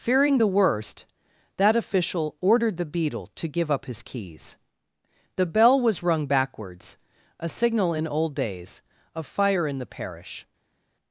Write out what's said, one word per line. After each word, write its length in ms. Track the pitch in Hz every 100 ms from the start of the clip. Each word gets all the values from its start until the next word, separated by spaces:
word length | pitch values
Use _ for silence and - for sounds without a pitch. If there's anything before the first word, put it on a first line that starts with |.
Fearing 360 | - 262 285 277
the 100 | 214
worst, 580 | 185 185 107 107 - - _ _ _ _ -
that 180 | 202
official 600 | 226 - 190 175 180 156 _
ordered 380 | 185 233 226 170
the 80 |
beadle 420 | 160 170 156 117 90
to 140 | - 165
give 200 | 170 151
up 160 | 135
his 160 | - 117
keys. 540 | - 127 92 76 - - _ _ _ _ _ _ _
The 100 | -
bell 360 | 175 214 226 269
was 220 | 240 196
rung 220 | 175 160
backwards, 720 | 143 139 131 - 98 90 - - _ _ _ _
a 120 | 165
signal 440 | - 233 220 180
in 140 | 160 156
old 260 | 151 160
days 480 | 139 117 92 90 - _ _ _
of 140 | 160 151
fire 400 | - 202 190 151
in 120 | 139
the 140 | 123
parish. 540 | - 101 85 - - - _ _ _ _ _ _